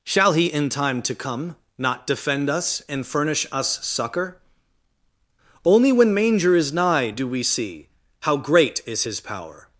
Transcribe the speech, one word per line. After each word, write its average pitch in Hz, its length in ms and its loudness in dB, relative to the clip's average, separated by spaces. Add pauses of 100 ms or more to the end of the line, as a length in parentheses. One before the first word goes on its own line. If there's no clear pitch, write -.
Shall 196 300 4
he 170 140 2
in 147 220 -2
time 135 340 -2
to 123 120 -4
come 139 400 -8 (220)
not 127 280 -4
defend 143 440 -2
us 170 400 -4
and 135 160 -6
furnish 151 480 -2
us - 340 -4
succor? 175 540 -6 (1300)
Only 240 280 6
when 233 200 6
manger 202 420 4
is 151 180 2
nigh 160 380 2
do 120 180 -4
we 123 160 -4
see 95 460 -6 (320)
how 151 160 0
great 143 500 2
is 113 180 -4
his 107 160 -6
power. 80 600 -12